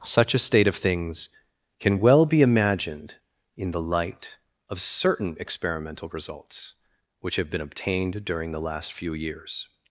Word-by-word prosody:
Such 120 Hz, 0 st, +4 dB
a 130 Hz, -, +4 dB
state 105 Hz, -3 st, +5 dB
of 95 Hz, -, +2 dB
things 85 Hz, -3 st, -1 dB, 0.5 s
can 100 Hz, -1 st, +2 dB
well 135 Hz, +9 st, +8 dB
be 155 Hz, -1 st, +4 dB
imagined 100 Hz, -, +2 dB, 0.4 s
in 95 Hz, -2 st, -5 dB
the 85 Hz, -1 st, -4 dB
light 85 Hz, +1 st, -4 dB, 0.3 s
of -, -, -4 dB
certain -, -, +2 dB
experimental 80 Hz, -1 st, -5 dB
results -, -, -7 dB, 0.5 s
which -, -, -4 dB
have -, -, -2 dB
been -, -, -3 dB
obtained 95 Hz, +2 st, -4 dB
during 80 Hz, -3 st, -4 dB
the 80 Hz, -, -6 dB
last 80 Hz, 0 st, -4 dB
few 85 Hz, -2 st, -7 dB
years. 80 Hz, -1 st, -6 dB
90 Hz, 150 wpm, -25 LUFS, 80-105 Hz, 0.5 s, well